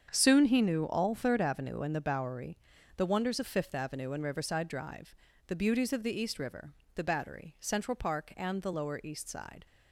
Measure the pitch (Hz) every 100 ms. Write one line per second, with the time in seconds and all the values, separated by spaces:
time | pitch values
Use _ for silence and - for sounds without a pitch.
0 | - - 269 277 285 254 208 160 156 -
1 | 190 220 247 240 156 135 131 117 143 156
2 | 147 135 127 127 135 - _ - - -
3 | 180 208 240 240 247 196 - 139 135 135
4 | 131 143 147 143 151 160 165 135 147 -
5 | - - - _ - 170 202 233 254 262
6 | 226 214 226 - 127 - 147 - _ -
7 | 170 156 - - 160 - - 208 208 247
8 | 170 151 - - 185 190 190 165 147 147
9 | 156 151 - - - - - _ _